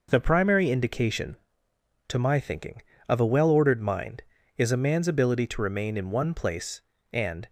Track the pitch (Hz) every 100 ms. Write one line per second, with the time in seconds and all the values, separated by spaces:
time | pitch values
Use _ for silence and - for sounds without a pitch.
0 | _ 127 - 170 196 196 170 127 120 -
1 | 113 - - - _ _ _ _ _ _
2 | - 127 127 143 - 80 - - _ _
3 | - 117 113 135 160 151 147 120 104 92
4 | - 117 - _ _ - 117 127 139 160
5 | 175 143 127 123 117 - 101 101 107 107
6 | 92 110 156 165 98 85 - - _ _
7 | _ 117 101 82 -